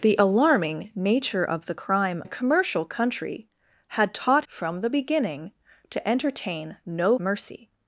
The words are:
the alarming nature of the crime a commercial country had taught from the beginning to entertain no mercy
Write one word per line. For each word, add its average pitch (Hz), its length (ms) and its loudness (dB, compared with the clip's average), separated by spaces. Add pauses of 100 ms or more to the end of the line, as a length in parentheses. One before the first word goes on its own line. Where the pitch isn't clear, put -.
the 214 160 6
alarming 196 760 2
nature 196 480 0
of 165 240 -4
the 170 80 -4
crime 190 480 -2
a - 60 -14
commercial 269 580 0
country 165 640 -4 (400)
had 208 240 2
taught 285 320 2
from 175 360 -6
the 233 80 0
beginning 254 640 -2 (380)
to - 180 -4
entertain 196 800 -4
no 175 320 2
mercy - 520 -4 (160)